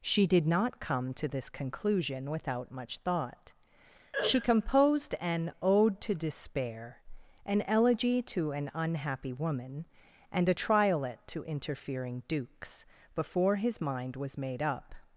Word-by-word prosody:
She 205 -2 +5
did 175 -3 +5
not 200 +10 +2
come 130 0 -2
to 150 - -3
this 135 -2 -5
conclusion 140 -2 -2
without 130 -5 -4
much 125 -2 -7
thought. 180 -1 -4 0.7
She 260 - +5
composed 275 +6 +4
an 170 0 -1
Ode 200 +2 +5
to 210 - 0
Despair, 130 -7 -5 0.4
an 205 +1 +2
Elegy 245 +3 +4
to 160 -9 -2
an 145 -1 -4
Unhappy 150 -5 -3
Woman, 140 +1 -4 0.5
and 180 -1 +2
a 185 - +6
Triolet 180 - +3
to 160 - -6
Interfering 135 -4 -5
Dukes, 145 -7 -6 0.3
before 180 +5 +2
his 220 -1 -1
mind 130 -3 -3
was 140 +1 -6
made 130 -1 -5
up. 150 -4 -3
160 Hz, 135 wpm, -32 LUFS, 135-200 Hz, 0.7 s, a